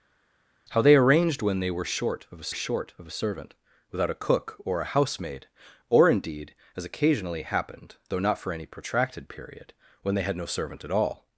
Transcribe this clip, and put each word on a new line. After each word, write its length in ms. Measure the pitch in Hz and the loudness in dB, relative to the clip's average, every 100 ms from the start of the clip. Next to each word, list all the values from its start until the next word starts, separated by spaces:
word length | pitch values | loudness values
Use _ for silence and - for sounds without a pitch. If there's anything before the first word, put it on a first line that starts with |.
| _ _ _ _ _ _ _ | _ _ _ _ _ _ _
How 120 | 117 | 4
they 140 | 127 143 | 8 8
arranged 460 | 127 156 170 143 | 8 6 2 0
when 180 | 104 95 | 0 0
they 100 | 92 | -2
were 160 | 87 87 | -2 -4
short 400 | - 117 - - | -4 -4 -4 -10
of 100 | 82 | -14
a 100 | 82 | -10
short 400 | - - 113 78 - | -8 -4 -4 -4 -12
of 100 | 82 | -14
a 100 | - | -4
servant, 400 | 107 85 - - _ _ _ | -4 -4 -10 -18 _ _ _
without 200 | 90 87 | -2 -2
a 100 | - | -2
cook 360 | - 101 - - | 0 0 0 -10
or 180 | - 87 | -4 -4
a 120 | 80 | 0
housemaid, 540 | 139 139 - 82 67 - _ - - _ | 0 0 -2 -8 -10 -14 _ -20 -20 _
or 180 | 120 175 | 6 6
indeed, 460 | 110 82 76 76 _ _ - | 4 -2 -8 -12 _ _ -12
as 100 | 87 | -10
occasionally 560 | - 151 127 92 82 | 0 2 2 -2 -6
happened, 540 | 78 95 - - - - _ | -2 -4 -4 -12 -18 -20 _
though 100 | 92 | 0
not 180 | 101 - | 0 0
for 140 | 98 | -4
any 160 | 82 78 | -6 -8
protracted 600 | - - 120 131 - 71 | -12 -4 0 0 -4 -14
period, 460 | - - - - _ _ _ | -14 -14 -16 -20 _ _ _
when 100 | 98 | -2
they 80 | 101 | 0
had 160 | 92 87 | 0 -4
no 80 | 85 | -4
servant 380 | - 80 - | -4 -6 -8
at 80 | 76 | -2
all. 340 | 95 - - _ | 0 0 -4 _